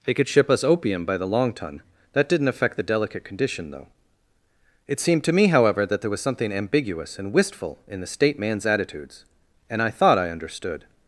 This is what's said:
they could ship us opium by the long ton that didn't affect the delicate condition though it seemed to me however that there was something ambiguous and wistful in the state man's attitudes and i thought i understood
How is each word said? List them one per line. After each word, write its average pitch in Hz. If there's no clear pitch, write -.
they 127
could 131
ship -
us 131
opium 120
by 95
the 92
long 113
ton 73
that 139
didn't 151
affect 120
the -
delicate 107
condition 92
though 67
it 139
seemed 165
to 165
me 196
however 110
that 98
there 110
was 101
something 117
ambiguous 98
and 98
wistful 120
in 98
the 87
state -
man's 107
attitudes 98
and 113
i 113
thought 165
i 87
understood 82